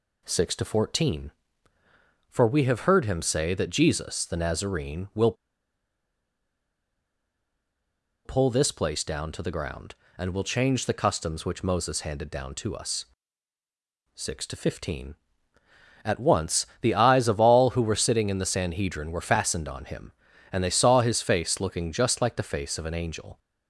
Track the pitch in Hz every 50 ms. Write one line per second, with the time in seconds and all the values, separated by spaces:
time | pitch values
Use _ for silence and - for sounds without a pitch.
0 | _ _ _ _ _ - - - 90 - - - 117 - - 107 110 - - -
1 | 165 139 82 71 69 69 _ _ _ _ _ _ _ _ _ _ _ _ _ _
2 | _ _ _ _ _ _ _ - 123 110 131 151 135 127 123 - - - 190 190
3 | 135 104 90 85 80 - - 82 78 85 95 95 95 82 - - 156 160 117 -
4 | - - - - - - 92 85 82 85 85 85 98 98 98 82 69 69 73 85
5 | 95 101 _ 107 113 113 - _ _ _ _ _ _ _ _ _ _ _ _ _
6 | _ _ _ _ _ _ _ _ _ _ _ _ _ _ _ _ _ _ _ _
7 | _ _ _ _ _ _ _ _ _ _ _ _ _ _ _ _ _ _ _ _
8 | _ _ _ _ _ - - 131 131 131 113 127 147 - - - 90 78 78 -
9 | - - 78 73 78 82 82 - 85 90 80 82 73 64 - - - - - _
10 | _ _ _ - 90 92 87 98 95 - - 120 127 135 131 123 - - 117 -
11 | - 101 - - - 85 80 78 - 95 92 - - 92 92 87 - - 78 -
12 | - 82 73 71 76 73 - 69 67 67 69 - - 107 82 - - - - -
13 | - _ _ _ _ _ _ _ _ _ _ _ _ _ _ _ _ _ _ _
14 | _ _ _ - - - - - - - - - - 165 - - - - 82 64
15 | 62 71 76 _ _ _ _ _ _ _ _ _ _ _ _ _ - - _ -
16 | _ 110 101 - 117 160 143 85 78 80 - - - - - _ - 117 98 101
17 | 113 131 131 131 117 117 101 98 110 117 120 123 131 123 - 127 117 107 104 -
18 | - - 117 113 107 101 98 92 92 - - 95 92 90 80 95 101 90 - 76
19 | 73 80 82 85 - - 117 110 101 - - 85 78 69 67 64 62 - 127 -
20 | - - _ _ _ _ _ - _ - - 95 92 90 - - - 123 127 127
21 | 117 120 110 - - - 110 87 82 - - - 98 92 - 90 85 82 80 -
22 | 123 127 - - 123 117 - - 110 - - 73 71 - - - 78 80 82 85
23 | 85 82 78 - - - - _ _ _ _ _ _